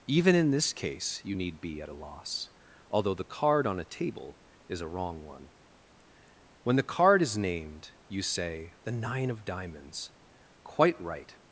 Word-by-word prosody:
Even 175 +6 +7
in 165 -4 +6
this 145 +4 +4
case - - -4
you 100 - -5
need 90 -5 -5
be 80 -3 -8
at 75 - -10
a - - -12
loss, - - -7 0.4
although 105 -2 +2
the 95 0 -6
card 150 -2 +3
on 95 -3 -1
a - - -7
table - - -7 0.3
is 90 - -6
a 85 - -7
wrong 85 -2 -6
one. 70 -3 -17 1.1
When 125 +1 +3
the 135 - +5
card 190 +4 +7
is 110 -10 +1
named, 80 -6 -4 0.2
you 100 0 -5
say," 85 -2 -2
The 110 - -6
nine 125 +2 -2
of 110 -3 -7
diamonds. 85 -7 -8 0.5
Quite - - +4
right - - -10
95 Hz, 170 wpm, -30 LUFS, 85-130 Hz, 1.1 s, Even